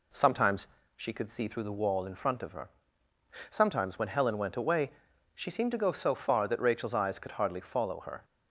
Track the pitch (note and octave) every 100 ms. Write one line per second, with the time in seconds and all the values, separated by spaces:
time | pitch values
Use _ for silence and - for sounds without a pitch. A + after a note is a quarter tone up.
0 | _ - C#3 B2 G#2+ G2 - - _ -
1 | - - G#2+ - G#2+ - G#2 G2+ G#2 F#2+
2 | F#2 F#2 C#3 B2+ F2 D#2+ B1+ _ _ _
3 | _ _ _ - - - G#3+ C3+ F#2+ -
4 | G#2+ C#3+ B2+ G#2 G2 A#2+ A#2+ E3+ C#3 -
5 | _ _ _ - - - A#3+ A3+ G3+ -
6 | D#3 C3 - A#2 G#2 A#2 B2 A2+ A#2 A2
7 | G2 F#2+ - - G2+ F2+ - B2+ G#2 E2
8 | - C2 _ _ _